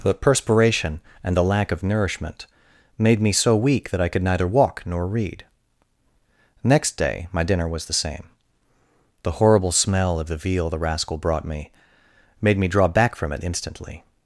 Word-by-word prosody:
The 95 - +2
perspiration 115 - +2 0.2
and 90 -1 -2
the 90 - +4
lack 100 +2 0
of - - -4
nourishment 100 0 -3 0.5
made 110 0 +3
me 110 -1 +3
so 115 +4 +4
weak 130 +2 0
that 95 - -2
I 90 - +1
could 90 +2 -3
neither 90 -1 0
walk - - +2
nor 85 0 -5
read. 100 -1 -5 1.2
Next - - +3
day 85 - -3
my 85 -3 -1
dinner 85 -1 -1
was 80 -1 -6
the - - +1
same; - - -8 1.0
the 85 - -5
horrible 110 -4 +5
smell 90 -1 +2
of 80 - -6
the 85 0 -7
veal 90 0 -3
the 80 - -5
rascal 80 -1 -3
brought 80 0 -2
me 75 -2 -9 0.7
made 105 -1 +3
me 95 -1 +1
draw 95 0 +3
back 110 +8 +2
from 85 - -6
it 70 - -8
instantly. 90 -1 -8
90 Hz, 175 wpm, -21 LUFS, 85-105 Hz, 1.2 s, horrible